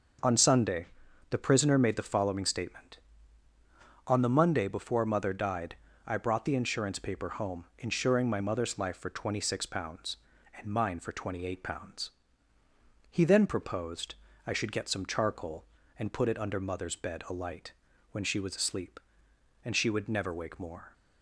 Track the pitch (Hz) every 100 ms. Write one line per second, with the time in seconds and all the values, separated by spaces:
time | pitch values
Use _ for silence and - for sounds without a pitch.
0 | _ _ 127 117 - 127 104 87 87 -
1 | - - _ - - 135 147 139 120 107
2 | - 107 101 98 95 - 90 - - -
3 | - - - - _ _ _ - - -
4 | - 127 123 135 170 143 98 101 - 120
5 | 113 104 98 95 101 90 85 - - _
6 | - 107 117 110 - 135 117 - 101 92
7 | - 92 90 - 101 87 - _ 117 -
8 | 131 123 123 101 101 107 117 - 92 -
9 | 90 - 110 104 - 98 - 101 82 82
10 | - - _ _ _ - 107 107 107 87
11 | - - 101 90 90 92 - - - -
12 | - _ _ _ _ _ _ _ _ _
13 | _ - 160 208 196 104 - 92 85 87
14 | - - - - - 101 107 110 - 101
15 | 92 - 107 - 82 78 - _ _ -
16 | 107 - 120 113 104 98 95 92 87 -
17 | 92 82 - 90 90 82 - _ _ _
18 | _ 110 95 104 95 - - 101 87 -
19 | _ _ _ _ _ _ 120 107 120 107
20 | 104 107 92 85 80 - 87 85 - _
21 | _ _